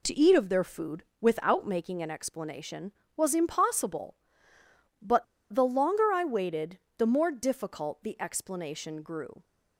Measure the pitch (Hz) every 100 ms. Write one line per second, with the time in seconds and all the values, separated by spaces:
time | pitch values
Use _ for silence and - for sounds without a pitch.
0 | - - 320 359 190 185 180 - 160 160
1 | _ _ 226 220 - 262 202 180 165 180
2 | 160 156 - - 156 139 - 156 185 _
3 | _ - 311 330 330 - 427 - 220 165
4 | - _ _ _ _ _ _ _ _ _
5 | 202 240 - _ _ 208 254 254 294 415
6 | 440 359 349 226 180 160 156 185 _ -
7 | 226 262 339 254 262 247 196 - 151 -
8 | 214 - - - - 185 156 160 160 156
9 | 151 160 135 - _ _ _